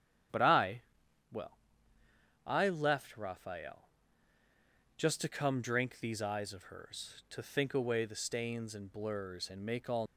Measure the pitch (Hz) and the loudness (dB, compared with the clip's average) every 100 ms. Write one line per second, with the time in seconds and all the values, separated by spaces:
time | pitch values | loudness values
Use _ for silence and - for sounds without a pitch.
0 | _ _ _ 110 131 160 95 117 _ _ | _ _ _ 4 6 8 4 -4 _ _
1 | _ _ _ 113 - - _ _ _ _ | _ _ _ -8 -8 -14 _ _ _ _
2 | - _ _ _ - 147 196 165 147 139 | -20 _ _ _ -2 2 2 4 4 4
3 | - - 101 92 98 87 71 50 - _ | 0 -8 -6 -6 -8 -8 -8 -12 -20 _
4 | _ _ _ _ _ _ _ _ _ - | _ _ _ _ _ _ _ _ _ 0
5 | 156 - 151 - 143 131 120 120 127 - | 2 2 -4 0 2 2 2 2 0 -2
6 | 117 107 104 104 101 95 - 92 - - | -4 -2 -2 -2 -4 -8 -14 -16 -14 -12
7 | - - _ - - - 139 139 120 117 | -12 -16 _ -12 -2 0 2 2 4 2
8 | 113 107 - 120 117 117 110 104 95 104 | 2 -2 -2 -2 -2 -2 -4 -8 -8 -4
9 | 107 104 95 90 - 95 104 120 123 117 | -2 -2 -4 -8 -8 -6 -2 -2 0 0
10 | 110 | 0